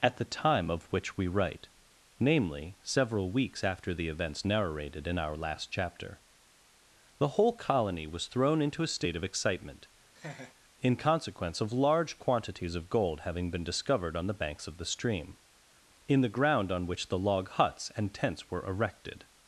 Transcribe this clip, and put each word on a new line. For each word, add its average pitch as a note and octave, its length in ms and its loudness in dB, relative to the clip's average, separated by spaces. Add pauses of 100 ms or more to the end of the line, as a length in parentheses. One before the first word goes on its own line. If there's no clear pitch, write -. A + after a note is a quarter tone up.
At B2+ 140 4
the A#2 80 0
time G#2+ 460 2
of E2+ 200 -4
which - 240 -2
we F#2+ 120 0
write, F2+ 420 0 (500)
namely, F#2+ 640 2
several A2 500 0
weeks A#2 320 0
after F#2+ 300 -2
the E2+ 140 -2
events D#2+ 400 -2
narrated D#2 600 0
in F2 120 0
our D#2 180 -2
last D#2 340 -6
chapter, - 520 -6 (960)
the D3 180 2
whole A#3 180 6
colony G2+ 540 0
was E2 200 -6
thrown D3 340 2
into D3 200 0
a D#3+ 60 0
state E2+ 300 -2
of E2+ 80 -2
excitement, - 600 -4 (920)
in B2+ 180 4
consequence A2 680 -2
of A2 100 -2
large C#3+ 460 2
quantities G2 560 -2
of E2+ 160 -6
gold F2 300 2
having F2 300 -2
been E2+ 140 -4
discovered F2 540 -2
on E2+ 80 -2
the G#2 80 -2
banks D2+ 340 -6
of D2+ 80 -12
the E2+ 80 -8
stream, F#2 540 -4 (720)
in C#3 120 6
the A#2 140 2
ground B2 360 2
on F2+ 160 0
which F2 220 -4
the F#2+ 100 0
log F#2+ 300 2
huts - 480 0
and G#2 160 -2
tents - 380 -4
were F2+ 160 -4
erected. G2 580 -4 (240)